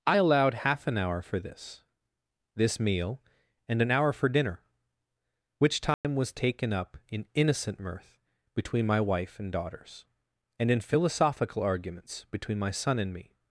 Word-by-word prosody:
I - - +6
allowed 145 -9 +6
half 140 +4 0
an - - 0
hour 90 -3 -1
for - - -4
this - - -14 0.7
this 115 +1 +2
meal, 105 +4 -1 0.5
and 115 0 +2
an 120 +1 +3
hour 145 +2 +5
for 135 - +1
dinner; 125 -10 +1 1.0
which 150 +1 +4
time 145 -2 -1
was 130 -2 0
taken 125 -2 -1
up 90 -2 -4
in 110 -1 -7
innocent 145 -10 +2
mirth 95 0 -11 0.3
between 115 -2 -1
my 105 0 +3
wife 95 -1 -2
and 95 -2 -7
daughters, 95 - -8 0.5
and 120 0 +1
in 120 -2 +4
philosophical 150 - +1
arguments 90 -2 -4
between 105 -1 -4
my 100 -1 -1
son 125 +6 0
and 95 -3 -2
me. 90 0 -13
115 Hz, 160 wpm, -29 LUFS, 100-140 Hz, 1.0 s, I